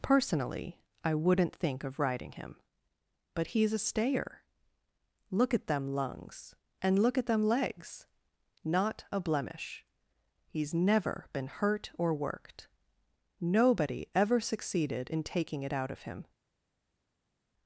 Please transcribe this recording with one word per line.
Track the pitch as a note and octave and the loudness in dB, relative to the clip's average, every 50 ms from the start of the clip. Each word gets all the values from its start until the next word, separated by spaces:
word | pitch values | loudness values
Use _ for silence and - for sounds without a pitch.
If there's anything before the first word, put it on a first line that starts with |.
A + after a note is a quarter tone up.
Personally, | - - C4+ C#4 B3+ - F#3 D3 B2+ A#2+ - - - - - _ _ _ _ _ - | 4 4 4 4 4 2 0 0 0 -2 -4 -6 -8 -10 -12 _ _ _ _ _ -2
I | D#3+ D#3 | 0 0
wouldn't | D#3 D#3+ F3+ F3+ F#3 F3+ - - | 4 4 4 6 6 4 2 0
think | - - D3 C3 C3+ - | -2 -2 -2 -2 -2 -6
of | C3+ C3+ - | -8 -2 0
riding | D3 C3+ B2+ - - D2 - | 0 0 0 -2 -6 -10 -12
him. | - - - - _ _ _ _ _ _ _ _ _ _ _ _ _ _ _ _ | -12 -12 -14 -14 _ _ _ _ _ _ _ _ _ _ _ _ _ _ _ _
But | E3+ E3 - | -4 -4 2
he's | - A3 A3 G#3+ | 4 4 4 4
a | A3 G#3+ | 2 0
stayer. | - - - A3 A3 C4 C#4+ - - - - - _ _ _ _ _ _ _ _ _ _ _ _ _ _ _ _ _ _ | -2 -2 -2 0 0 2 0 0 -2 -4 -12 -16 _ _ _ _ _ _ _ _ _ _ _ _ _ _ _ _ _ _
Look | F#3 G3 B3 B3+ | 2 2 4 4
at | B3 - _ | 2 -2 _
them | - D3+ C#3+ C3+ C3+ | 0 -2 0 0 -2
lungs. | C#3 C#3 C3+ B2+ - - - - - - - - - _ _ _ _ _ | -2 -2 -2 -2 -4 -8 -12 -14 -16 -16 -18 -20 -20 _ _ _ _ _
And | - F#3+ F#3+ G3 | 2 2 4 4
look | G#3+ B3 B3 | 4 4 2
at | C4 A#3+ | 0 0
them | - A3+ G#3+ | 2 0 2
legs. | G#3+ G#3+ A3+ C4+ B3+ - - - - - - - - _ _ _ _ _ _ _ _ _ _ _ | 2 2 2 2 0 -2 -4 -8 -14 -14 -16 -18 -20 _ _ _ _ _ _ _ _ _ _ _
Not | - D#3+ E3 F3+ G3 G#3+ - - - _ | -2 0 2 2 2 2 -2 -6 -10 _
a | - G3 | -4 -2
blemish. | F3+ E3 D#3 C#3+ B2+ - - - - - - - _ _ _ _ _ _ _ _ _ _ _ _ _ | 0 2 0 0 0 -4 -8 -10 -12 -12 -12 -16 _ _ _ _ _ _ _ _ _ _ _ _ _
He's | _ - D#3 D3+ D3 | _ -4 -4 -4 0
never | E3+ E3 F3+ G3 G#3+ G#3+ F3 - - - - - | 0 2 4 4 4 4 2 0 -6 -6 -10 -6
been | - C#3 C3 | -6 -6 -6
hurt | C#3 - - G3+ G3+ G#3 G#3 - - - | -6 -4 0 0 0 0 0 -4 -12 -4
or | - E3+ E3 D#3+ | -2 0 0 0
worked. | C#3+ D3 - - - _ - - - - _ _ _ _ _ _ _ _ _ _ _ _ _ _ _ | 0 -2 -4 -6 -8 _ -20 -20 -20 -20 _ _ _ _ _ _ _ _ _ _ _ _ _ _ _
Nobody | F3 E3+ F3+ G#3+ A#3+ B3+ A#3+ - D#3 - B2 - D2+ _ _ | -2 2 4 4 6 4 4 2 0 -2 -4 -8 -8 _ _
ever | F#3 G#3 G3+ A#3+ A#3+ | 2 2 4 2 0
succeeded | - - A3+ - - - - E3+ D#3 C3 B2 A#2+ B2+ | 0 -2 -6 -6 -6 -4 -2 0 0 0 -2 -6 -4
in | - D#3+ D#3+ D3+ | -4 -4 -4 -4
taking | - - F3+ E3 - D#3 C#3+ C#3 | -2 -2 -2 -2 -2 -4 -6 -6
it | C#3 C#3+ | -4 -4
out | C3+ C3 B2+ | -4 -4 -6
of | - - - | -8 -10 -10
him. | - F2+ - - _ _ _ _ _ _ _ _ _ _ _ _ _ _ _ _ _ _ _ _ _ _ _ _ _ _ _ _ | -10 -10 -10 -14 _ _ _ _ _ _ _ _ _ _ _ _ _ _ _ _ _ _ _ _ _ _ _ _ _ _ _ _